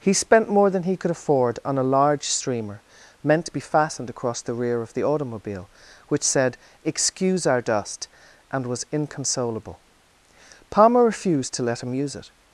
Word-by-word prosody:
He 195 - +3
spent 220 +3 +5
more 200 -1 +5
than 190 -2 -2
he 185 +1 -1
could 175 0 -2
afford 135 -7 0
on 140 -1 -3
a 130 - +1
large 140 +2 +3
streamer, 115 -5 -2 0.4
meant 155 +3 +2
to - - -9
be 145 - -6
fastened 155 -4 -1
across 120 0 -5
the 120 - -6
rear 120 0 -2
of 115 - -12
the - - -3
automobile, 110 -10 -4 0.4
which 145 -1 -1
said, 130 -4 +3 0.3
"Excuse 185 +3 0
our 125 - +3
dust," 105 -4 -3 0.4
and 135 -2 -4
was 125 -1 -5
inconsolable 135 -6 -4 0.9
Palmer 230 +4 +7
refused 165 - 0
to 130 - -2
let 120 +1 -3
him 125 0 -7
use 140 +1 -4
it. - - -16
135 Hz, 170 wpm, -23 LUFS, 120-160 Hz, 0.9 s, Palmer